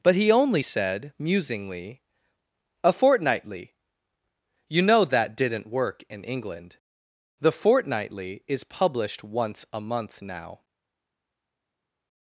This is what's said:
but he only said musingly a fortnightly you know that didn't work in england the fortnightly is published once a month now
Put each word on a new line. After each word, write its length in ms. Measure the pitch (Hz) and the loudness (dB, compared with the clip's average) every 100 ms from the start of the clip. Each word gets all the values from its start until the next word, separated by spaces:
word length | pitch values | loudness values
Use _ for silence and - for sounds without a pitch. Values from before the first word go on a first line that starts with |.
but 120 | 180 | 4
he 160 | 185 214 | 4 4
only 320 | 226 285 180 | 6 4 2
said 500 | - - 95 98 139 _ | 0 -2 -2 -4 -8 _
musingly 800 | 151 196 135 110 98 90 92 127 _ _ _ _ _ _ _ _ 175 | -2 -2 -2 -8 -6 -10 -12 -16 _ _ _ _ _ _ _ _ 0
a 80 | |
fortnightly 800 | - 262 254 147 113 104 92 92 _ _ _ _ _ _ _ _ _ _ | 4 4 4 2 0 -4 -12 -14 _ _ _ _ _ _ _ _ _ _
you 120 | 160 | 2
know 220 | 190 226 | 4 4
that 320 | 165 123 107 110 | 6 2 0 -2
didn't 320 | 127 113 107 | -2 -2 -4
work 360 | 123 117 - - | -4 -4 -6 -16
in 140 | 104 | -14
england 540 | 101 131 107 87 87 - _ _ _ _ _ _ | -8 -8 -8 -10 -14 -20 _ _ _ _ _ _
the 120 | 151 | 0
fortnightly 920 | - 202 262 139 113 107 98 92 101 - | 2 2 2 2 -6 -6 -8 -10 -10 -6
is 180 | 135 | -6
published 600 | - - 185 123 104 - | -6 -2 0 0 -4 -6
once 420 | 107 113 113 104 - | -8 -4 -4 -6 -10
a 60 | 110 | -10
month 420 | 107 120 107 - | -6 -6 -6 -14
now 400 | 98 87 82 87 _ _ _ _ _ _ _ _ _ _ _ _ _ _ _ _ | -14 -12 -14 -18 _ _ _ _ _ _ _ _ _ _ _ _ _ _ _ _